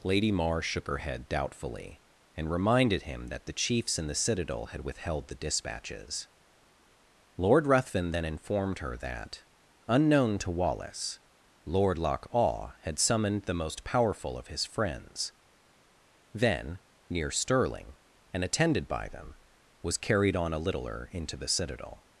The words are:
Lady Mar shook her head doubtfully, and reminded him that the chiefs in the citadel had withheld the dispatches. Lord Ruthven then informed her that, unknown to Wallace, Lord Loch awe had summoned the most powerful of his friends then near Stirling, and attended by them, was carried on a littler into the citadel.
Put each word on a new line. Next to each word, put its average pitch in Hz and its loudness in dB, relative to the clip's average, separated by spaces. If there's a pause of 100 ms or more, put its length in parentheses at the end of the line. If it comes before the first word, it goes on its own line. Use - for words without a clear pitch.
Lady 101 4
Mar 82 0
shook - -4
her 71 -4
head 65 -8
doubtfully, 69 -6 (340)
and 80 -6
reminded 104 2
him 62 -12
that - -12
the 156 -10
chiefs - -2
in 80 -4
the 73 -6
citadel 82 -2
had - -10
withheld 71 -6
the - -12
dispatches. - -8 (1080)
Lord 127 6
Ruthven 113 2
then 82 -2
informed 95 -4
her 62 -8
that, 60 -10 (440)
unknown 135 4
to 90 -4
Wallace, 82 -4 (460)
Lord 92 2
Loch 76 -2
awe 60 0 (100)
had - -6
summoned 104 0
the 92 -4
most 80 -4
powerful 98 0
of 62 -12
his - -4
friends - -6 (1000)
then 87 0 (300)
near 80 -2
Stirling, 76 0 (380)
and 92 -2
attended 104 0
by 53 -6
them, 76 -16 (460)
was 85 -2
carried 101 10
on 85 4
a 78 0
littler 64 0
into 80 -4
the - -4
citadel. - -2 (120)